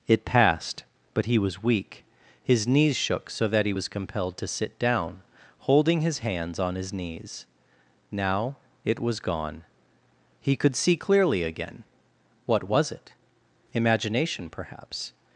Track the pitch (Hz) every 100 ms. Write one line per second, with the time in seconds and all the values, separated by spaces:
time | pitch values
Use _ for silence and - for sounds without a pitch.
0 | - 110 - 123 104 82 - - _ _
1 | _ - 110 117 98 90 113 110 - -
2 | _ _ - _ - 120 107 139 151 131
3 | - 90 - - 110 107 104 98 - 104
4 | 95 107 92 90 95 - 110 _ 120 113
5 | 82 92 _ _ - _ - 143 151 170
6 | 165 143 117 87 82 85 90 92 92 95
7 | 87 85 - - - _ _ _ _ _
8 | _ 101 98 98 120 139 _ _ - 113
9 | 117 110 - 82 78 78 - _ _ _
10 | _ _ _ _ - 135 143 131 - 175
11 | - 196 180 98 82 82 - - - _
12 | _ _ _ _ - 107 98 113 156 -
13 | - _ _ _ _ _ _ 117 113 113
14 | 110 113 170 - 82 - 90 - - -
15 | - _ _